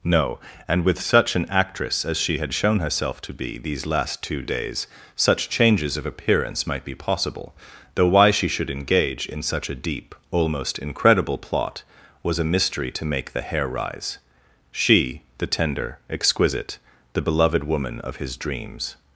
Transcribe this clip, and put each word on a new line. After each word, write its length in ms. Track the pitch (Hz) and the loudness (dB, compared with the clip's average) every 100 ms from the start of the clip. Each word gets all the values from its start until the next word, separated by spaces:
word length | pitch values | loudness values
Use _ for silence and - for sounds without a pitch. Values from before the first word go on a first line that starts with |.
No, 360 | 87 85 65 58 - - - | 4 4 2 -4 -14 -18 -2
and 160 | 87 | 2
with 160 | 85 87 | 2 0
such 360 | - 117 113 | 4 4 4
an 100 | 92 85 | -2 0
actress 560 | 95 92 - 64 - | 0 0 -4 -4 -4
as 120 | 82 78 | -2 -2
she 220 | - 73 | -2 -2
had 140 | 73 | -2
shown 260 | - 104 107 | 0 2 2
herself 420 | 78 - 71 - | 0 -2 -4 -6
to 120 | - | -12
be 260 | 69 62 57 | -8 -8 -6
these 260 | 78 71 | -6 -4
last 360 | 76 76 65 - | -2 -2 -2 -6
two 200 | - 73 | -6 -4
days, 460 | 64 64 57 57 - - - | -2 -4 -4 -6 -10 -16 -18
such 340 | - - 95 - | -2 2 2 0
changes 460 | - 113 104 76 | 2 4 4 0
of 120 | 71 71 | -4 -6
appearance 580 | - - 90 60 - | -6 0 0 0 -6
might 180 | - 69 | -4 -6
be 120 | 69 | -8
possible, 600 | 65 - 92 - - - - - - - | -8 -4 -2 -4 -6 -14 -18 -20 -20 -8
though 140 | - 90 | 2 6
why 240 | 95 104 | 8 6
she 160 | 104 87 | 4 -2
should 240 | - 71 | -2 -4
engage 560 | 69 69 90 73 65 - | -6 2 2 2 -4 -8
in 160 | 76 | -6
such 260 | - 78 - | -4 -4 -4
a 60 | |
deep, 400 | 67 85 67 - - _ | -6 -4 -6 -10 -20 _
almost 480 | 87 82 73 - - | 0 2 0 -4 -6
incredible 580 | 73 71 113 101 73 67 | -8 4 6 6 2 -4
plot 460 | - 73 52 - - - - _ | -2 -2 -2 -8 -18 -20 -20 _
was 160 | 87 82 | -4 0
a 40 | |
mystery 480 | 80 92 - - 65 | 2 2 0 -2 -6
to 140 | - | -4
make 280 | 76 69 - | -2 -4 -4
the 80 | 65 | -8
hair 260 | 64 78 67 | -4 -2 -2
rise, 500 | 62 50 50 - - _ _ _ _ _ | -4 -6 -6 -10 -10 _ _ _ _ _
she, 500 | - - 104 65 71 _ - | -4 4 6 4 -6 _ -8
the 80 | 87 | -6
tender, 500 | - 80 71 58 60 - | 0 0 0 -6 -10 -10
exquisite, 680 | 80 - - 82 65 - - _ _ _ | -2 -2 4 2 2 -6 -14 _ _ _
the 80 | - | -2
beloved 420 | 80 80 82 78 | 0 4 4 4
woman 360 | 73 78 64 57 | 0 -2 -2 -6
of 140 | - | -8
his 220 | - 65 64 | -8 -8 -6
dreams. 580 | 76 64 52 58 - - _ | -6 -6 -8 -10 -10 -12 _